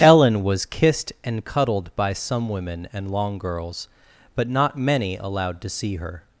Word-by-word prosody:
Ellen 145 Hz, -10 st, +10 dB
was 95 Hz, -3 st, +1 dB
kissed 160 Hz, -, +2 dB
and 115 Hz, -4 st, -4 dB
cuddled 105 Hz, -11 st, 0 dB
by 100 Hz, -1 st, +1 dB
some 115 Hz, +2 st, -2 dB
women 90 Hz, -3 st, -6 dB
and 100 Hz, -1 st, -7 dB
long 100 Hz, 0 st, -2 dB
girls, 85 Hz, -2 st, -6 dB, 0.5 s
but 120 Hz, 0 st, 0 dB
not 135 Hz, +3 st, +2 dB
many 130 Hz, -8 st, +1 dB
allowed 95 Hz, -2 st, -4 dB
to -, -, -7 dB
see 100 Hz, -1 st, -4 dB
her. 85 Hz, 0 st, -10 dB
100 Hz, 170 wpm, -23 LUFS, 90-125 Hz, 0.5 s, Ellen